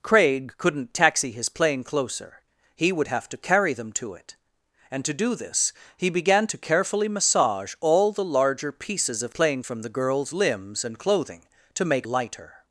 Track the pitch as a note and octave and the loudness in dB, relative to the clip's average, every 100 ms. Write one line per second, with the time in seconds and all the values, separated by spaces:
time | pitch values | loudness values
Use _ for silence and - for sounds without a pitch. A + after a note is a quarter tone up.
0 | - A3 D#3+ C3+ C3 - F3 D3 B2 - | 6 6 6 2 -6 -2 0 0 -8 4
1 | D#3+ - C3+ A2 A#2 - D#3+ C3+ A#2+ C#3+ | 4 4 -6 -6 -8 0 0 0 -4 -4
2 | B2 - - - _ _ _ - E3+ F3 | -4 -8 -14 -20 _ _ _ -2 0 0
3 | C#3+ B2 - C3 - F#3+ F#3+ A#2+ A2+ - | -2 -2 -6 -14 2 2 2 -4 -8 -8
4 | A#2 F2 - - _ _ _ _ _ C3+ | -10 -12 -18 -20 _ _ _ _ _ -8
5 | C3+ D3 A#3 A3 F2+ - - - - _ | -6 -2 -2 -2 -4 -2 -2 -6 -20 _
6 | F3+ F3 E3 G3 A3 - - D#3+ F#3+ G#3 | -2 0 4 4 2 -6 0 0 2 -2
7 | G#3+ G#3 - F#3+ B2+ G2 G2 - D#3+ E3+ | -4 0 2 4 2 0 -8 -4 4 4
8 | G#3 G3+ F#3+ C3+ C3+ C3+ D3 - - F#3+ | 4 0 0 2 2 0 -8 -10 -8 -4
9 | - A2 A#2 - D#3+ C3 - A#2 A2+ G#2+ | -4 -4 -6 0 0 0 -6 -8 -6 -2
10 | C3 C3+ C3+ E3+ F#3+ G#2 G2 G#2 A#2+ A2+ | 0 0 -2 0 0 0 -6 -8 -8 -4
11 | F#3 G3+ C#3 E2+ _ _ _ - F3 C3+ | 0 2 0 -10 _ _ _ -4 0 0
12 | A2+ B2+ A#2 - D#2+ - _ | 0 -2 -4 -12 -18 -20 _